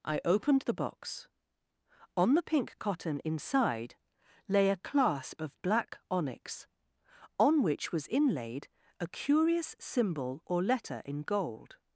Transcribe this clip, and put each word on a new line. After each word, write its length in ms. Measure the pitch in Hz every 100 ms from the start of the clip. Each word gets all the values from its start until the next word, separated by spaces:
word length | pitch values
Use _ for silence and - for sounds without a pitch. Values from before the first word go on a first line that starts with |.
I 160 | - 202
opened 380 | - 202 - 269
the 100 | -
box. 540 | 190 135 - - - - _ _ _ _ _ _ _ - -
On 160 | 202
the 100 | 302
pink 340 | - 302 131 -
cotton 420 | 214 175 165 147
inside 720 | 160 156 - 269 202 113 120 - _ _ _ _ -
lay 220 | 202 196
a 60 |
clasp 640 | 196 - 285 240 139 - -
of 220 | 156 _
black 380 | 175 220 - - _
onyx, 580 | 185 143 - - - - _ _ _ _ - - -
on 220 | 247 311
which 280 | 190 147 -
was 160 | 165 -
inlaid 600 | 269 294 156 117 123 - _ _ _
a 80 | 170
curious 680 | - - 302 330 339 - -
symbol 640 | - 254 214 151 127 139
or 160 | - 175
letter 400 | 196 247 - 117
in 180 | - 143
gold. 540 | 151 208 151 90 - - _